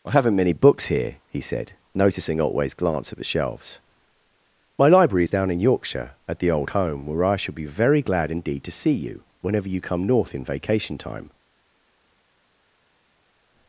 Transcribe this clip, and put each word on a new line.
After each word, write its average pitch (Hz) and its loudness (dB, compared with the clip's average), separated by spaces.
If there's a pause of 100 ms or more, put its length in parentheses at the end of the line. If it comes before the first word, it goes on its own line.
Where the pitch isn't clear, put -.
"I 90 -8
haven't 120 4
many 90 4
books - 4
here," 62 -2 (100)
he 69 -8
said, 57 -8 (200)
noticing 92 2
Otway's 69 0
glance 78 -4
at - -14
the - -8
shelves. - -4 (960)
"My 139 8
library 143 6
is 82 0
down 95 0
in 87 -2
Yorkshire, 78 -2 (100)
at 85 -4
the 87 2
old 73 0
home; 76 -2
where 80 -2
I 98 2
shall - -8
be 80 -8
very 117 0
glad 85 -2
indeed 78 -6
to - -10
see - 0
you, 67 -4 (180)
whenever 98 -2
you 92 -4
come 90 -4
north 110 0
in 67 -8
vacation 76 -4
time. - -12 (2500)